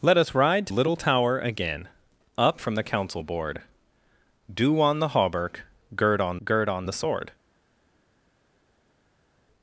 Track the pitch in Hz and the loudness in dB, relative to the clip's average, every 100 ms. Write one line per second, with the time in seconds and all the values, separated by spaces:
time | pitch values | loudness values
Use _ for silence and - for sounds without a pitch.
0 | 147 180 156 131 147 196 196 101 160 170 | 4 4 4 2 2 2 0 0 0 0
1 | - 131 120 127 123 104 87 73 - _ | 2 2 2 0 -4 -4 -4 -6 -12 _
2 | _ _ _ - 127 - - 107 - 107 | _ _ _ 0 0 0 -4 -4 -2 -4
3 | 98 87 80 85 78 - - _ _ _ | -4 -6 -6 -6 -6 -8 -14 _ _ _
4 | _ _ _ _ - 90 127 156 147 151 | _ _ _ _ -14 0 2 4 2 2
5 | 156 131 95 85 87 - - _ _ 101 | 0 2 2 0 -4 -8 -18 _ _ 0
6 | 107 104 92 87 101 110 107 92 92 - | 2 2 0 -4 0 0 0 -2 -4 -4
7 | 156 98 - _ _ _ _ _ _ _ | -4 -4 -6 _ _ _ _ _ _ _
8 | _ _ _ _ _ _ _ _ _ _ | _ _ _ _ _ _ _ _ _ _
9 | _ _ _ _ _ _ | _ _ _ _ _ _